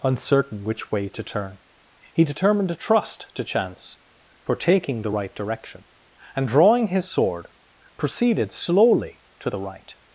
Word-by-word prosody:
Uncertain 130 Hz, -4 st, +2 dB
which 110 Hz, +1 st, -6 dB
way 100 Hz, -2 st, -2 dB
to -, -, -9 dB
turn, 95 Hz, -3 st, -7 dB, 0.5 s
he 165 Hz, -, +4 dB
determined 190 Hz, +6 st, +1 dB
to 170 Hz, -, -3 dB
trust 220 Hz, +6 st, 0 dB
to -, -, -5 dB
chance 95 Hz, -1 st, -4 dB, 0.5 s
for -, -, 0 dB
taking 165 Hz, -, +1 dB
the 105 Hz, -1 st, -4 dB
right 100 Hz, -2 st, -4 dB
direction, 110 Hz, +2 st, -8 dB, 0.5 s
and 135 Hz, -1 st, -1 dB
drawing 205 Hz, -, +5 dB
his 185 Hz, 0 st, 0 dB
sword, 85 Hz, -, 0 dB, 0.5 s
proceeded 225 Hz, -, +2 dB
slowly 210 Hz, +7 st, +3 dB, 0.2 s
to -, -, -4 dB
the 100 Hz, -1 st, -4 dB
right. 95 Hz, -1 st, -12 dB
135 Hz, 150 wpm, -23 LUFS, -, 0.5 s, drawing